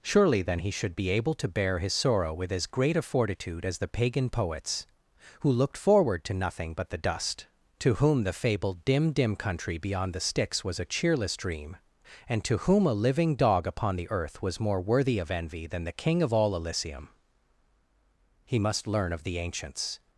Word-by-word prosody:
Surely 195 - +5
then 90 -1 -2
he 100 +4 -3
should 100 -2 -3
be 95 -1 -2
able 115 +11 +2
to - - -3
bear 95 -1 0
his 100 +1 -1
sorrow 80 - +2
with 90 +2 -6
as 90 -3 0
great 135 - +1
a - - +3
fortitude 95 - -2
as 95 -2 -3
the - - -4
pagan 125 +4 0
poets, 95 -10 -3 0.5
who 145 - +4
looked 135 +2 +1
forward 200 -2 +5
to 105 - -4
nothing 90 -3 -4
but - - -6
the - - -5
dust; - - -2 0.3
to - - +3
whom 145 -3 +4
the 95 -2 -2
fabled 100 -3 -1
dim 145 - +3
dim 130 -8 +2
country 85 -2 -4
beyond 95 +1 -4
the - - -5
Styx - - 0
was - - -4
a - - -3
cheerless 155 - +1
dream, 75 -5 -7 0.5
and 110 -4 -1
to - - +1
whom 190 +1 +5
a 150 - +2
living 135 +9 +2
dog - - +4
upon 95 -2 -2
the 85 -2 -6
earth - - -4
was - - -4
more 100 -4 0
worthy 120 +4 +2
of 90 0 -5
envy 85 -2 -5
than 85 0 -6
the 85 - -6
King 165 +1 +1
of 125 - 0
all 105 -3 +4
Elysium. 80 -3 -5 1.4
He 125 - -1
must 105 -1 0
learn 105 -4 0
of 80 -2 -6
the 90 -2 -4
ancients. 85 0 -5
100 Hz, 200 wpm, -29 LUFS, 90-130 Hz, 1.4 s, Surely